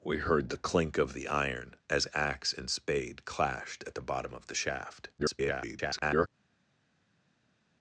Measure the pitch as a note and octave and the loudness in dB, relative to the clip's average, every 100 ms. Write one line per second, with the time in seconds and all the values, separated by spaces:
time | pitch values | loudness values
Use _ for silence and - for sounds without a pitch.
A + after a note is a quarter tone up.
0 | - D2+ E2 D#2 B1 - - F2+ D#2+ D#2 | 0 0 4 4 2 -4 2 4 4 2
1 | C2+ C2 C2+ D2 C#2 A#1+ - - - D2 | 2 0 -2 0 0 -2 -8 -18 0 2
2 | - D2+ D2 C#2 - - B1+ - - C#2+ | 2 0 0 0 -4 -4 -4 -4 0 0
3 | A#1 C#2 - - C#2+ B1+ - - - - | 0 -10 -10 0 2 0 -8 -10 -8 -8
4 | C2 C2 A#1+ A#1+ - - D2+ C2+ - - | -4 -4 -4 -10 -6 -2 -2 -2 -6 -12
5 | - - D2+ - D#2+ C2+ B1 - D2+ - | -16 0 0 2 0 0 -4 -4 -4 0
6 | D2+ D#2 E2+ _ _ _ _ _ _ _ | 2 4 2 _ _ _ _ _ _ _
7 | _ _ _ _ _ _ _ _ | _ _ _ _ _ _ _ _